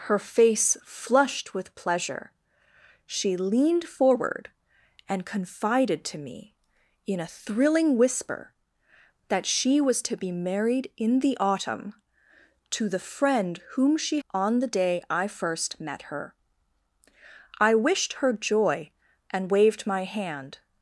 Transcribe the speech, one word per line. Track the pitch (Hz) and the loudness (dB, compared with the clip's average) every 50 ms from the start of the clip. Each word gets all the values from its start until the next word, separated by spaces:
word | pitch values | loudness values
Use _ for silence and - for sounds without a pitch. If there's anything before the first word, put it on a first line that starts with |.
| - | 0
Her | - 214 | 0 0
face | 196 - - - - 226 226 220 214 - - - - - | 0 0 -2 4 4 6 6 4 2 0 0 0 -2 -4
flushed | - - - - - 233 269 285 262 - - - - - | -20 -18 -16 -2 2 4 4 4 4 -2 -8 -10 -8 -8
with | 190 185 - _ | -8 -8 -8 _
pleasure; | - - 175 170 180 - - 131 - - - _ _ _ _ _ _ _ _ _ _ - - - _ _ | -8 -2 -2 -2 -2 -2 -6 -8 -10 -10 -14 _ _ _ _ _ _ _ _ _ _ -20 -20 -20 _ _
she | - - - - 202 185 | -10 -8 -2 -2 -2 0
leaned | 175 185 190 214 247 285 320 339 349 339 | 0 0 0 2 2 4 4 2 0 -2
forward | - - - 269 262 254 233 - - - - - - _ _ _ _ _ _ _ _ _ - _ | -4 0 4 4 4 4 4 0 -4 -4 -6 -12 -16 _ _ _ _ _ _ _ _ _ -20 _
and | - 196 185 180 | -6 -6 -4 -4
confided | - - 202 180 - - - - 208 233 262 262 214 170 147 - | -6 -6 -6 -6 -6 -6 -4 -2 2 4 4 4 2 0 -2 -4
to | - - | -10 -10
me | 156 143 127 - - - _ _ _ _ _ _ _ _ _ _ _ _ | -8 -10 -10 -12 -14 -18 _ _ _ _ _ _ _ _ _ _ _ _
in | - 196 175 | -6 -4 -4
a | 160 - | -4 -8
thrilling | - - - - 202 226 269 302 320 320 320 311 262 220 | -10 -16 -10 -6 0 2 4 4 4 4 4 4 6 6
whisper | 247 254 - - - - - - - - _ _ _ _ _ _ _ _ _ _ _ _ _ _ _ | 4 4 4 -4 -6 -6 -8 -10 -10 -18 _ _ _ _ _ _ _ _ _ _ _ _ _ _ _
that | _ 202 185 - | _ -2 -2 0
she | - - - - 254 277 294 | -2 -2 0 2 2 2 4
was | 285 269 233 - | 4 2 2 0
to | - - 240 | -2 -4 -6
be | 180 196 185 | -6 -4 -6
married | 175 175 175 180 190 202 214 233 247 262 262 - _ | -4 -4 -4 -2 -2 0 0 0 0 0 -2 -6 _
in | - 226 220 247 262 | -2 0 2 2 4
the | 269 277 254 | 4 2 2
autumn | - 196 196 196 190 - - 110 - - 202 - _ _ _ _ _ _ _ _ - _ _ _ _ _ _ | 2 2 0 0 0 -2 -6 -6 -6 -8 -12 -14 _ _ _ _ _ _ _ _ -20 _ _ _ _ _ _
to | - - 226 202 | -4 -2 -2 -2
the | 185 | -2
friend | 180 - - - - 285 277 277 240 190 175 170 - - - - | -4 -6 -8 -2 0 2 2 4 2 0 -2 -4 -8 -12 -6 0
whom | - 262 285 311 | 2 4 4 4
she | 311 - - 311 294 - _ | 2 0 -2 -2 -4 -4 _
on | - 190 190 214 233 247 | -4 -2 0 2 2 0
the | 262 | 0
day | 254 - 190 185 180 175 175 - _ | 0 0 0 0 2 0 -2 -4 _
I | 156 170 190 | -2 -2 -2
first | 208 - - 196 170 165 160 - - - _ | -4 -4 -4 -4 -4 -2 -4 -6 -8 -8 _
met | 156 151 139 - - - | -10 -12 -10 -12 -12 -10
her. | 151 143 143 - _ _ _ _ _ _ _ _ _ _ _ _ _ _ _ _ _ _ - - - - - _ - - | -10 -10 -10 -12 _ _ _ _ _ _ _ _ _ _ _ _ _ _ _ _ _ _ -20 -20 -20 -20 -20 _ -2 2
I | 214 214 226 | 2 4 4
wished | 220 214 302 381 - - - - - | 4 4 2 0 0 -2 -6 -4 -2
her | 294 262 233 | 0 0 0
joy, | 202 - - 214 220 214 175 143 165 156 _ _ _ _ _ _ _ _ _ | -2 -4 -2 0 2 2 0 0 -2 -6 _ _ _ _ _ _ _ _ _
and | - 185 190 175 | -6 -6 -2 0
waved | 196 202 214 220 214 - - | 4 6 6 4 4 0 -6
my | 214 196 190 185 | -4 -4 -4 -6
hand. | 185 190 220 196 175 151 139 135 139 - _ _ _ _ _ | -6 -6 -6 -6 -6 -8 -10 -12 -16 -18 _ _ _ _ _